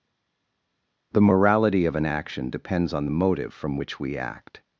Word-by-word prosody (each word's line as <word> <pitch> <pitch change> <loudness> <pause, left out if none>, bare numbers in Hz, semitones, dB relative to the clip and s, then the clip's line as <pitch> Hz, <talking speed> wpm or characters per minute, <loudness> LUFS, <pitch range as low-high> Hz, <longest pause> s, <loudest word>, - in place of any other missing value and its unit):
'The 105 - +5
morality 100 0 +5
of 85 - 0
an 75 0 -1
action 75 -4 -5
depends 85 +5 -3
on 75 0 -2
the 75 - -3
motive 90 +5 0
from 70 -2 -6
which 70 0 -7
we 70 +1 -5
act. 60 -1 -10
80 Hz, 165 wpm, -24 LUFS, 70-95 Hz, -, The